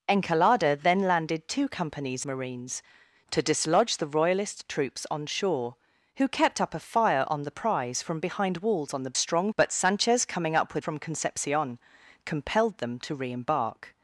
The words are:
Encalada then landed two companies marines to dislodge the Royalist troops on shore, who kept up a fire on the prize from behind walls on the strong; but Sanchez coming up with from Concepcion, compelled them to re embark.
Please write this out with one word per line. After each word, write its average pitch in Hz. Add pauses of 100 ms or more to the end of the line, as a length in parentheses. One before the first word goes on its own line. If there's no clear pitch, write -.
Encalada 175
then 175
landed 165
two 277
companies 143
marines 127 (480)
to 160
dislodge 160
the 160
Royalist 175
troops -
on 151
shore, 135 (420)
who 269
kept -
up -
a 165
fire 180
on 147
the 147
prize 139
from 165
behind 185
walls 175
on 135
the 131
strong; 185
but -
Sanchez 208
coming 160
up -
with 156
from 151
Concepcion, 143 (460)
compelled 214
them 120
to -
re 131
embark. 123 (100)